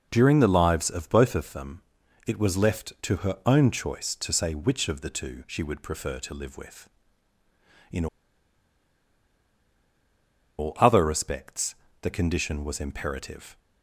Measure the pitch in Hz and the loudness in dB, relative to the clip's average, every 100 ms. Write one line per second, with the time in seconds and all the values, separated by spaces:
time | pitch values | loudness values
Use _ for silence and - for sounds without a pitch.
0 | _ 117 131 151 113 92 85 82 - 87 | _ 4 6 8 6 6 4 4 -2 -8
1 | - 107 127 82 - 73 69 - _ _ | 2 4 4 2 -6 -12 -12 -16 _ _
2 | _ _ - 104 104 90 107 - - - | _ _ -8 -2 0 2 0 0 -12 -14
3 | - 98 95 95 - 143 131 - - 65 | -4 -2 -2 -2 2 6 4 2 -8 -8
4 | - - - - 82 78 95 127 - 71 | -10 -8 -4 -4 -2 -2 -4 -2 -4 -4
5 | 73 - 67 64 - - 76 73 - 76 | -8 -10 -10 -12 -12 -8 -6 -8 -8 -8
6 | 76 65 - 73 69 69 65 - - _ | -6 -8 -10 -10 -12 -14 -18 -20 -20 _
7 | _ _ _ _ _ _ _ _ _ - | _ _ _ _ _ _ _ _ _ -6
8 | 82 _ _ _ _ _ _ _ _ _ | -6 _ _ _ _ _ _ _ _ _
9 | _ _ _ _ _ _ _ _ _ _ | _ _ _ _ _ _ _ _ _ _
10 | _ _ _ _ _ - 76 - 123 113 | _ _ _ _ _ -8 -8 4 6 6
11 | 78 78 - 67 - - - - _ _ | 2 -2 -6 -8 -8 -10 -10 -10 _ _
12 | 90 - 85 82 - 76 73 73 73 - | -8 -2 -2 0 -4 -6 -8 -8 -8 -6
13 | 76 67 - - - - _ _ | -8 -8 -12 -18 -20 -20 _ _